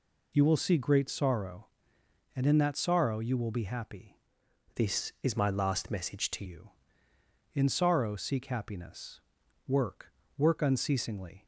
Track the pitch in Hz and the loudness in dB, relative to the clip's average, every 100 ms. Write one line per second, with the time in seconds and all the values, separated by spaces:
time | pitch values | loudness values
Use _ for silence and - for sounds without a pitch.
0 | _ _ _ 147 147 156 - 165 127 143 | _ _ _ 2 4 4 4 2 4 2
1 | 135 - 139 117 95 90 - _ _ _ | 2 -2 0 0 -2 -10 -18 _ _ _
2 | _ _ _ 131 135 151 147 139 - 175 | _ _ _ 0 4 4 4 0 0 2
3 | 131 110 117 127 117 113 98 120 110 92 | 2 0 -2 0 0 -2 -4 -6 -8 -14
4 | 107 _ _ _ _ _ _ - 107 - | -18 _ _ _ _ _ _ -2 -2 -2
5 | - _ 131 107 101 98 98 95 - 117 | -8 _ -2 0 0 2 0 -2 -4 -6
6 | - 98 - - 95 85 98 _ _ _ | -6 -6 -8 -6 -10 -12 -18 _ _ _
7 | _ _ _ _ _ 143 139 - 180 165 | _ _ _ _ _ 0 0 2 2 2
8 | 113 104 - 135 - 120 - 95 80 - | 0 -4 -4 -4 -4 -6 -6 -10 -10 -14
9 | - - _ _ _ _ - 139 110 - | -18 -20 _ _ _ _ -2 0 0 -6
10 | - _ _ - 156 160 143 131 - 135 | -20 _ _ 0 2 4 2 2 0 -2
11 | - 101 90 90 | -2 -8 -10 -14